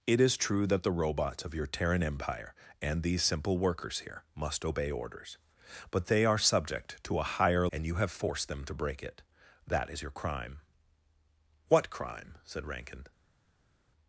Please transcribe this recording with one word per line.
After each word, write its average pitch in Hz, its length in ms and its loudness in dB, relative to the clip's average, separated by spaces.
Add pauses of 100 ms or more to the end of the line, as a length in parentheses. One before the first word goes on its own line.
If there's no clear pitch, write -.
"It 117 120 6
is 127 160 6
true 101 300 2
that 95 180 4
the 101 80 2
robots 76 540 0
of 80 80 -8
your 78 140 -2
Terran 87 340 2
Empire 67 540 -4 (260)
and 80 220 -2
these 87 200 2
simple 90 340 0
workers 87 420 0
here - 240 -12 (120)
must 76 300 -4
obey 73 260 -2
orders. 58 460 -8 (540)
But 90 160 0
they 107 180 6
are 110 140 4
subject 76 680 0
to 87 140 0
a 76 100 -2
higher 90 420 4
and 78 140 -4
you 85 100 -2
have 90 160 0
forced - 360 -4
them 71 180 -6
to 76 80 -8
break 73 300 -4
it. - 180 -12 (460)
That 76 240 0
is 82 100 -8
your 73 100 -8
crime." 67 500 -6 (1040)
"What - 240 6
crime?" 58 520 -10
said 71 220 -8
Rankin. 65 400 -10 (1040)